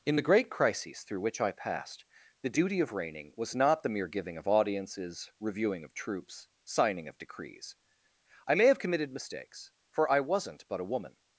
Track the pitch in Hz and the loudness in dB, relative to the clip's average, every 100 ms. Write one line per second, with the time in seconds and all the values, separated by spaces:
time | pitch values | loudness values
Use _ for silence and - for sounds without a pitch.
0 | - 151 147 202 - - 131 98 - - | 2 0 6 4 4 2 2 2 -10 -14
1 | - 98 107 - 107 - 110 85 - - | -8 -2 -2 0 -2 -2 -6 -6 -6 -16
2 | - - - _ 131 110 185 190 151 101 | -20 -20 -20 _ -2 0 0 0 0 -2
3 | 82 78 76 - 113 123 139 156 127 104 | -4 -8 -14 -8 -6 2 2 4 0 -2
4 | 90 98 90 82 98 107 104 101 95 - | -2 -4 -4 -6 4 4 4 0 -4 -8
5 | 90 85 - _ 107 98 110 92 76 - | -8 -10 -16 _ -6 0 -2 -2 -8 -12
6 | - 95 - - - _ - - 120 90 | -6 -6 -8 -20 -20 _ -6 2 2 0
7 | 76 - - - 71 50 - - _ _ | -10 -14 -16 -12 -14 -14 -18 -20 _ _
8 | _ _ _ - - 160 240 269 185 170 | _ _ _ -16 0 6 6 6 2 0
9 | 147 127 - 67 64 - - _ _ - | -2 -6 -10 -12 -12 -18 -20 _ _ 0
10 | 147 139 139 196 104 76 - 92 92 123 | 4 4 2 -2 -2 -14 -8 -6 -4 -4
11 | 76 _ _ | -6 _ _